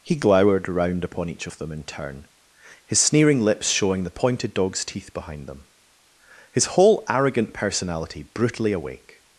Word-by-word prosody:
He 180 Hz, -, -2 dB
glowered 100 Hz, -, +3 dB
round 90 Hz, -1 st, -2 dB
upon 90 Hz, -1 st, -7 dB
each -, -, -10 dB
of -, -, -13 dB
them 80 Hz, -, -10 dB
in 75 Hz, -1 st, -12 dB
turn, 70 Hz, -1 st, -12 dB, 0.6 s
his -, -, +3 dB
sneering 150 Hz, -4 st, +5 dB
lips 105 Hz, 0 st, +1 dB
showing 95 Hz, -2 st, +1 dB
the 85 Hz, -, -8 dB
pointed 120 Hz, +1 st, -3 dB
dogs' 95 Hz, 0 st, -2 dB
teeth -, -, -11 dB
behind 75 Hz, -3 st, -13 dB
them, 70 Hz, 0 st, -17 dB, 0.9 s
his -, -, +3 dB
whole 205 Hz, +4 st, +4 dB
arrogant 125 Hz, -4 st, 0 dB
personality 85 Hz, -6 st, -5 dB
brutally 115 Hz, -, -3 dB
awake. 90 Hz, -6 st, -10 dB
95 Hz, 160 wpm, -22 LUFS, 85-120 Hz, 0.9 s, sneering